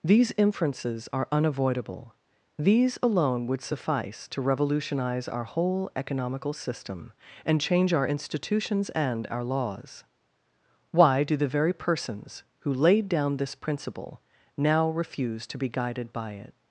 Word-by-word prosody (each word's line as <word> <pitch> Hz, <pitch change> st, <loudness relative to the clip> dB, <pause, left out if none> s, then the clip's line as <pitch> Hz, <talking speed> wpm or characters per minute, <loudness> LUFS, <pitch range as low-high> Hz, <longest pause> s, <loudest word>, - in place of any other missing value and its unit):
These 225 Hz, +8 st, +6 dB
inferences 145 Hz, -, 0 dB
are 130 Hz, 0 st, -1 dB
unavoidable; 135 Hz, -6 st, 0 dB, 0.4 s
these 230 Hz, +10 st, +4 dB
alone 150 Hz, -, +2 dB
would 130 Hz, +1 st, -2 dB
suffice -, -, -4 dB
to 135 Hz, -, -4 dB
revolutionize 135 Hz, -2 st, 0 dB
our 120 Hz, +1 st, -4 dB
whole 185 Hz, +9 st, -1 dB
economical 135 Hz, +1 st, -3 dB
system, 100 Hz, -, -8 dB, 0.3 s
and 155 Hz, -1 st, +3 dB
change 180 Hz, +3 st, +3 dB
our 135 Hz, -5 st, +3 dB
institutions 200 Hz, +8 st, -1 dB
and 125 Hz, -8 st, -1 dB
our 120 Hz, +1 st, -4 dB
laws. 125 Hz, -5 st, -4 dB, 0.9 s
Why 145 Hz, -5 st, +7 dB
do 150 Hz, +1 st, 0 dB
the 145 Hz, 0 st, +1 dB
very 150 Hz, +6 st, +2 dB
persons, 155 Hz, -, -4 dB, 0.2 s
who 140 Hz, -, -1 dB
laid 185 Hz, +10 st, +5 dB
down 145 Hz, -5 st, +1 dB
this 140 Hz, 0 st, -3 dB
principle, 145 Hz, 0 st, -7 dB, 0.4 s
now 155 Hz, +2 st, +4 dB
refuse 130 Hz, -9 st, -4 dB
to -, -, -9 dB
be 130 Hz, -1 st, -2 dB
guided 120 Hz, -1 st, -4 dB
by 110 Hz, -3 st, -6 dB
it? 100 Hz, 0 st, -15 dB
145 Hz, 135 wpm, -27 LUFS, 125-165 Hz, 0.9 s, Why